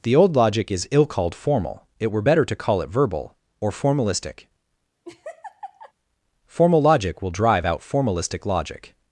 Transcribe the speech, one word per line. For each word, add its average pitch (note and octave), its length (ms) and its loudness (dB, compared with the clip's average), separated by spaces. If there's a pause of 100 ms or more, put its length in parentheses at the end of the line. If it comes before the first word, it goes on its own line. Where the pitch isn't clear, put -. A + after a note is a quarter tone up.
The A#2 120 2
old F3 200 4
Logic A2 360 2
is F#2 180 -6
ill D3 160 4
called F2 300 -4
formal; - 500 -4 (140)
it A2 120 -4
were G#2 120 -2
better C#3+ 240 4
to G#2+ 100 -4
call G2 260 -2
it D2 80 -6
verbal F2+ 460 -2 (240)
or G#2 120 -2
formalistic. A#2+ 760 -4 (2000)
Formal E3 340 2
Logic C#3 400 2
will F#2+ 100 -6
drive F#2+ 360 0
out E2+ 160 -2
formalistic F#2+ 640 -4
Logic. F2+ 500 -6 (160)